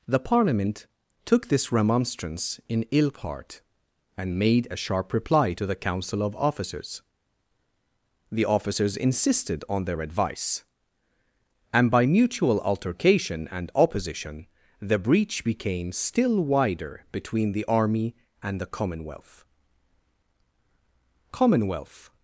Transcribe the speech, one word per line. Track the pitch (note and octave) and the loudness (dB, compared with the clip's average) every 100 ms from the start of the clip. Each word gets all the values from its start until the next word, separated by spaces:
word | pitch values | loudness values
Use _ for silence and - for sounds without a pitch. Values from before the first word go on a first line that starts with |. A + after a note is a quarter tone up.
| - | 0
The | B2+ | -2
parliament | - A#3+ G#3 G#2+ G2 G#2+ - _ _ _ | 2 2 4 2 0 -4 -14 _ _ _
took | - A#3+ - | 2 2 4
this | C#3 - | 0 2
remonstrance | A#2 G#2+ A#2+ B2 - E2 E2+ - - - | 2 4 2 0 -6 -8 -6 -6 -8 -4
in | A#2 A2+ | -4 0
ill | D3 D3 | 0 0
part, | - E2 C#2 - - _ _ _ _ _ - | -2 -10 -10 -12 -20 _ _ _ _ _ -8
and | F#2+ F2+ | -4 2
made | G#2+ A#2+ A#2+ | 4 4 2
a | F2 | -10
sharp | - F#2+ F2+ | -4 -4 -2
reply | A2+ - D#3 A2+ | -4 2 2 2
to | F2+ G2 | -2 -4
the | F#2+ | -2
council | G2 F2+ - G#2 | -2 -4 -4 -4
of | G#2 G#2 | -4 -2
officers. | D3 C#3+ F#2+ - - - _ _ _ _ _ _ _ _ _ _ _ _ _ | -4 -2 -8 -8 -12 -16 _ _ _ _ _ _ _ _ _ _ _ _ _
The | A2 G2+ | -2 2
officers | G#2 - - G#2 F#2+ | 2 0 0 0 2
insisted | C3 B2+ C#4 B3+ - D#2 - | 0 2 2 0 -2 -6 -4
on | G2 F2+ | -4 -2
their | E2 | -4
advice; | D#2 F2 F2+ - - - _ _ _ _ _ _ _ _ _ _ _ | -4 -2 -2 -2 -6 -6 _ _ _ _ _ _ _ _ _ _ _
and | A#2+ A#2+ | 2 4
by | A#2+ B2 | 4 4
mutual | F#3+ B3 - D3+ G#2 | 4 2 2 2 2
altercation | G2 G2+ F#2 F2 F3+ G3 - D#2+ D#2+ | 0 -2 -4 2 4 4 0 -6 -6
and | F#2 F2 - | -8 -4 2
opposition, | E3 G#2+ F2 D2 D2+ D2+ - _ _ _ | 2 2 -6 -8 -10 -12 -16 _ _ _
the | G2+ G#2 | 0 0
breach | F#2+ F#3+ G#3 - | 4 2 2 -2
became | A#2+ A2 G#2 F2+ F2 | -4 -2 -4 -4 -4
still | - - - B3+ G#3+ | -4 -2 0 2 2
wider | D3 C#3 B2 E2+ D#2 - _ | 2 2 2 -2 -8 -14 _
between | G#2 - A2 G#2+ | -8 -4 -2 0
the | G2+ - | -2 0
army | A2+ G#2+ A2 A2+ - _ _ | 2 2 0 -2 -6 _ _
and | G2 F#2+ | -8 -6
the | F2+ | -6
commonwealth | - G2+ E2 D#2 - - - _ _ _ _ _ _ _ _ _ _ _ _ _ _ _ _ _ _ _ | -4 -4 -4 -10 -14 -18 -20 _ _ _ _ _ _ _ _ _ _ _ _ _ _ _ _ _ _ _
commonwealth. | - B3+ D3+ G2+ E2 C#2+ - - _ | 2 4 4 2 -4 -8 -20 -20 _